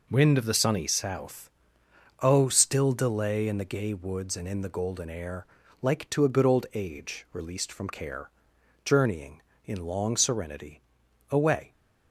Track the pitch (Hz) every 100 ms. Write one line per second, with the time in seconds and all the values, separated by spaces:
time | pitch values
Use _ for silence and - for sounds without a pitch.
0 | _ 113 151 139 110 110 113 104 73 -
1 | 98 90 - - - _ _ _ _ _
2 | _ _ 131 139 131 - - 135 135 120
3 | 127 107 104 107 107 101 95 101 107 98
4 | 92 95 92 95 87 101 95 90 90 90
5 | 82 85 87 90 - _ _ _ 127 156
6 | - - 143 127 131 127 - 107 92 73
7 | - - - 90 82 92 - - 98 -
8 | 78 67 71 _ _ _ _ _ - 139
9 | 127 82 71 78 _ _ - 101 85 92
10 | 107 113 - 113 80 73 76 76 _ _
11 | _ _ _ 143 156 139 - _ _ _
12 | _